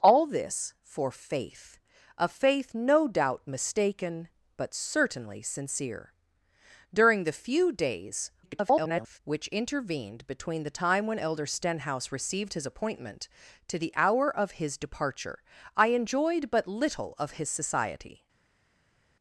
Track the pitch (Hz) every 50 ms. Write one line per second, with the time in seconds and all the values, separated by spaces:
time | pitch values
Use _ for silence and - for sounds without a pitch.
0 | - 190 233 285 330 294 220 135 82 - - - - - _ _ _ - - -
1 | 139 127 - - - - 165 139 107 73 - - - - - - _ _ _ _
2 | - - - - 175 175 - - - 269 277 277 262 - - 226 233 254 294 311
3 | 320 262 185 170 143 135 123 - _ - 135 123 - - - 214 208 202 202 -
4 | 185 170 170 165 170 - _ _ _ _ _ - 135 - - - - - - 302
5 | 294 - - 135 117 104 101 104 107 - - 151 139 135 - - 143 123 104 -
6 | - - _ _ _ _ _ _ _ _ _ _ _ - - - - _ - 208
7 | 226 233 220 202 175 156 143 - - - 254 330 370 359 254 - 165 131 107 85
8 | 92 107 - - - - _ _ _ _ - - 202 - 269 311 160 160 165 175
9 | 220 - - - _ 147 151 151 - - - 208 240 - 285 285 247 185 165 143
10 | 113 98 110 120 - - 135 _ - 180 165 160 151 147 - - 180 175 185 202
11 | 214 220 220 - - 160 160 156 147 139 - - - 175 165 156 131 156 135 127
12 | - - 139 131 - - - 190 214 196 - 170 135 135 _ - 214 220 - -
13 | 123 110 - - - - _ - - - - _ _ - - 165 165 - - -
14 | 160 190 220 254 285 294 - - 208 185 - - 165 147 - - - 143 - -
15 | 151 135 - - - - - - _ _ - - - - _ - 214 233 240 240
16 | 233 202 254 269 302 330 339 339 285 220 - 226 - 175 196 226 294 311 - -
17 | 110 82 - - 147 143 - - 151 - - - 147 - - 139 113 98 76 -
18 | - - - - _ _ _ _ _ _ _ _ _ _ _ _ _ _ _ _
19 | _ _ _ _